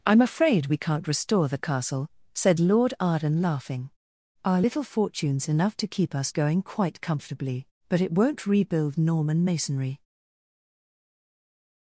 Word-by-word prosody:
"I'm 215 +4 +7
afraid 250 - +3
we 150 +2 0
can't 155 +2 -3
restore 155 +4 +2
the 140 0 -4
castle," 135 +1 -3 0.2
said 185 -4 +3
Lord 225 +9 +4
Arden 160 -4 +1
laughing; 140 -6 -3 0.5
"our 185 -1 +3
little 245 +9 +1
fortune's 165 - -2
enough 175 +8 +1
to 215 - -2
keep 175 -7 -2
us 135 -1 -2
going 160 +4 +1
quite 190 -5 -3
comfortably, 135 -4 -5 0.2
but 180 -1 +1
it 185 - 0
won't 225 - +1
rebuild 175 -8 +1
Norman 160 0 +2
masonry." 140 -6 -2
165 Hz, 135 wpm, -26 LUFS, 145-195 Hz, 0.5 s, I'm